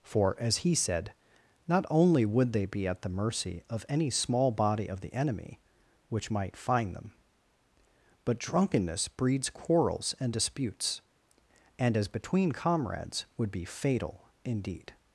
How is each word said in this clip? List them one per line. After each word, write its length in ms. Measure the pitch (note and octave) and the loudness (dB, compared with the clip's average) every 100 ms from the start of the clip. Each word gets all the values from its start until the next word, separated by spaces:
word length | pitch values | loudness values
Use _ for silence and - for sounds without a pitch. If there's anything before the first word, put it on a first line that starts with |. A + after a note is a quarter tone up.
For, 320 | - A2 F#2+ - | -2 2 2 2
as 180 | A#2+ - | -2 0
he 180 | F3 | 2
said, 380 | D#3+ - E2+ - - _ _ _ _ - | 2 0 -2 -4 -14 _ _ _ _ 0
not 180 | F3+ - | 0 4
only 360 | D#3 F3+ D#3 | 6 6 6
would 280 | G#2+ A2+ B2 | 4 4 4
they 120 | A2 | 2
be 220 | F#2+ G2+ F#2 | -2 -2 -2
at 140 | F#2 | -2
the 80 | - | -4
mercy 540 | F#2 G#2+ - F#2 F2 - | -2 -2 -2 -6 -8 -6
of 160 | A2+ - | -8 -2
any 220 | C#3+ D3+ | 0 0
small 420 | - - B2 C3+ | -2 0 2 2
body 380 | A2 G#2 G#2+ G2+ | 4 2 2 -2
of 140 | F#2+ | -6
the 120 | - | -6
enemy 460 | B2 D3 F#2 - - _ _ _ _ _ | -2 -2 -2 -10 -18 _ _ _ _ _
which 220 | A2 - | -6 -2
might 260 | G#2+ F#2+ - | -4 -4 -6
find 400 | - B2 G#2 D2+ | 0 0 0 -8
them, 180 | A2 _ _ _ _ _ _ _ _ _ _ _ | -14 _ _ _ _ _ _ _ _ _ _ _
but 140 | - A2 | -4 -2
drunkenness 680 | - E3+ G3 C3 F2 E2 - | 0 2 4 2 0 -4 -8
breeds 420 | - B2+ C3+ - | 0 0 2 -2
quarrels 640 | - - E3 A2+ E2+ - - | -8 2 4 4 0 -6 -4
and 140 | B2+ | -2
disputes, 680 | A2+ - - A#2+ - - - _ _ _ _ _ _ _ - | -2 -4 -2 -6 -4 -6 -6 _ _ _ _ _ _ _ 0
and 180 | B2 A2 | 2 2
as 120 | G2+ | 0
between 440 | A2+ - F#3 F#3 | -4 0 2 2
comrades 760 | B2 E3 E3+ G#2 F2 - - - - | 0 0 0 -2 -6 -6 -10 -10 -6
would 140 | A2 | -4
be 120 | F#2+ | -4
fatal, 640 | F2 - C#3+ A#2+ E2+ - _ _ | -8 -4 -2 0 -2 -8 _ _
indeed. 500 | B2+ A2 G2 F2 - - _ | -6 -4 -4 -10 -12 -20 _